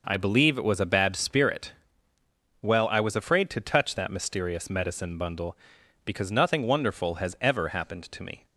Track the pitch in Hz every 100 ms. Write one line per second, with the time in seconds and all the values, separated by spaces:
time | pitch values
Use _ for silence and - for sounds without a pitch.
0 | - 98 98 113 151 135 107 98 92 98
1 | 98 95 - 135 139 - - - _ _
2 | _ _ _ _ _ _ 104 110 110 110
3 | 107 104 - 180 196 - - 147 - -
4 | 92 95 - 98 87 85 - 92 90 -
5 | 87 85 87 85 85 - - - _ _
6 | - - 95 110 175 160 117 147 120 -
7 | 87 85 92 - 127 123 80 92 80 87
8 | - - 85 - _